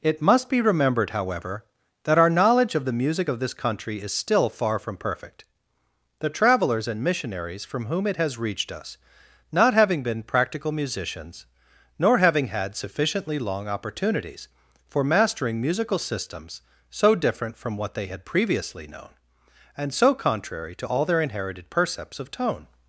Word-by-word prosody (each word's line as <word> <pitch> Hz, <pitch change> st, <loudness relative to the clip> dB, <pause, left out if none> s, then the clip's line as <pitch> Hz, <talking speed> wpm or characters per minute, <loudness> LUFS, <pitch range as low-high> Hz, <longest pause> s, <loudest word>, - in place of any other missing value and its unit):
It 155 Hz, 0 st, +1 dB
must 250 Hz, +11 st, +5 dB
be 255 Hz, -3 st, +3 dB
remembered, 135 Hz, -, +3 dB
however, 95 Hz, 0 st, -5 dB, 0.4 s
that 155 Hz, +1 st, +3 dB
our 165 Hz, 0 st, +8 dB
knowledge 220 Hz, +8 st, +5 dB
of 155 Hz, -4 st, -1 dB
the 130 Hz, -, -2 dB
music 150 Hz, +8 st, -1 dB
of 130 Hz, -5 st, -2 dB
this 130 Hz, -1 st, -3 dB
country 110 Hz, -2 st, -4 dB
is 100 Hz, 0 st, -6 dB
still -, -, +2 dB
far -, -, -2 dB
from -, -, -8 dB
perfect, -, -, -8 dB, 0.8 s
the 155 Hz, 0 st, -1 dB
travelers 150 Hz, -, +3 dB
and 115 Hz, +1 st, -4 dB
missionaries 100 Hz, -, -4 dB
from 125 Hz, -4 st, -6 dB
whom 185 Hz, -, -2 dB
it 195 Hz, -, -1 dB
has 155 Hz, -7 st, -1 dB
reached 110 Hz, -4 st, -3 dB
us -, -, -12 dB, 0.5 s
not 225 Hz, +10 st, +6 dB
having 190 Hz, -10 st, +5 dB
been 115 Hz, -2 st, -3 dB
practical 130 Hz, +7 st, 0 dB
musicians, 95 Hz, -, -6 dB, 0.5 s
nor 205 Hz, +8 st, +5 dB
having 155 Hz, -7 st, +5 dB
had 95 Hz, 0 st, -5 dB
sufficiently 150 Hz, +1 st, -2 dB
long 100 Hz, -3 st, -5 dB
opportunities 100 Hz, -1 st, -4 dB, 0.4 s
for 140 Hz, -2 st, -1 dB
mastering 140 Hz, -, +2 dB
musical 175 Hz, -, -1 dB
systems -, -, -7 dB, 0.3 s
so 215 Hz, +1 st, +5 dB
different 115 Hz, -8 st, -2 dB
from 115 Hz, -4 st, -6 dB
what 105 Hz, 0 st, -6 dB
they 105 Hz, -, -4 dB
had 95 Hz, 0 st, -11 dB
previously -, -, -1 dB
known, -, -, -16 dB, 0.7 s
and 145 Hz, -1 st, -5 dB
so 255 Hz, -, +5 dB
contrary 95 Hz, -, -4 dB
to -, -, -8 dB
all 125 Hz, +4 st, 0 dB
their 170 Hz, 0 st, +2 dB
inherited 95 Hz, -, -5 dB
percepts 175 Hz, -4 st, -2 dB
of 135 Hz, 0 st, -9 dB
tone. 245 Hz, -, -4 dB
140 Hz, 165 wpm, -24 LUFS, 110-175 Hz, 0.8 s, our